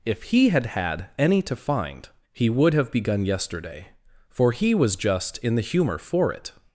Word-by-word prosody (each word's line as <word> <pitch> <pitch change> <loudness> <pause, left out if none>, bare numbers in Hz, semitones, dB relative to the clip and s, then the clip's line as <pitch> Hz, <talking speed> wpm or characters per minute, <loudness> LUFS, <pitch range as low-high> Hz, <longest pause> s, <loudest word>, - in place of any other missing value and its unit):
If 110 -1 -4
he 250 +2 +5
had 135 - +1
had 90 -2 -5
any 185 +7 +4
to 130 - -5
find, 110 - -5 0.2
he 120 - 0
would 145 +8 +4
have 145 -6 0
begun 105 -4 -1
yesterday, 95 -1 -5 0.4
for 125 -1 +2
he 220 - +1
was 115 - +3
just 95 -1 -2
in 120 -1 -1
the 115 - -2
humor 175 +1 0
for 175 +1 -1
it. - - -13
115 Hz, 185 wpm, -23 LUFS, 100-150 Hz, 0.4 s, he